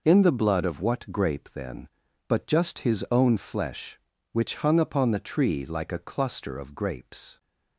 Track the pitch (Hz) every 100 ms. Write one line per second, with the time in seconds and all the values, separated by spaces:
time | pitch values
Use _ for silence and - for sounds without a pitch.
0 | 156 196 185 127 107 92 87 73 98 120
1 | - 98 90 71 - 73 64 60 71 _
2 | _ _ _ 113 - 156 175 - 127 107
3 | - 123 127 110 - 107 76 58 - -
4 | _ _ _ 113 117 - 151 165 160 143
5 | 127 101 - - 123 73 67 80 78 87
6 | - - 131 - - 67 69 73 101 65
7 | - - - - _ _ _